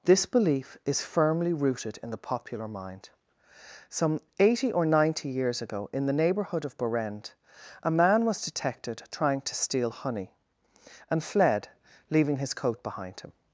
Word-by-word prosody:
This 185 +1 +7
belief 155 - +1
is 140 - 0
firmly 165 +2 +2
rooted 130 -7 -2
in 115 - -10
the 110 - -6
popular 120 -1 -6
mind. 95 -2 -12 0.8
Some 155 -2 0 0.2
eighty 235 +5 +5
or 175 - +2
ninety 155 -1 +3
years 130 -2 -1
ago, 105 -3 -7
in 135 +1 -1
the 140 +2 +1
neighbourhood 175 -1 +1
of 135 - -8
Berend, 115 -3 -4 0.5
a 165 - +1
man 185 +7 +6
was 225 -4 0
detected 125 -7 -5
trying 140 -3 0
to - - -4
steal 125 -3 0
honey, 115 -5 -6 0.8
and 160 0 +1
fled, 155 - +3 0.4
leaving 150 -2 +3
his 135 -1 -3
coat 120 -3 -2
behind 95 -4 -9
him. - - -17
140 Hz, 155 wpm, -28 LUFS, 115-165 Hz, 0.8 s, This